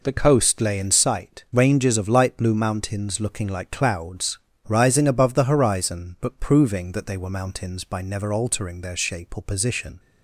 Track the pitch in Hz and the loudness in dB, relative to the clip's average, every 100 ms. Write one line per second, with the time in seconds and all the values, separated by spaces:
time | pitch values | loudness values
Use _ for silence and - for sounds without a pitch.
0 | - 131 147 131 - - 110 101 98 - | -4 2 6 6 4 0 -2 -2 0 2
1 | 139 101 - - _ 120 131 143 127 110 | 2 -2 -6 -20 _ 4 4 4 4 0
2 | 98 123 127 - 113 107 110 107 - 104 | 2 4 2 2 0 2 0 -4 -6 -6
3 | 101 95 107 - 104 92 92 - 135 92 | -6 -4 -6 -4 -6 -6 -8 -2 0 0
4 | 85 90 - - _ _ - 107 127 139 | -8 -6 -6 -8 _ _ -2 2 4 4
5 | 147 127 131 127 127 147 117 95 - 87 | 2 4 2 2 2 2 2 0 -4 -6
6 | 87 87 127 _ - 143 135 98 87 101 | -12 -10 -10 _ 4 4 4 0 -6 -8
7 | 98 95 92 95 95 - 92 90 - 92 | -6 -6 -6 -6 -6 -8 -10 -10 -8 -8
8 | 92 101 104 104 120 - 92 87 90 90 | -6 -6 -2 -2 -2 -4 -6 -10 -10 -6
9 | - 87 85 - - 98 123 - 78 90 | -6 -8 -12 -12 -6 -2 -2 -4 -10 -18
10 | _ _ | _ _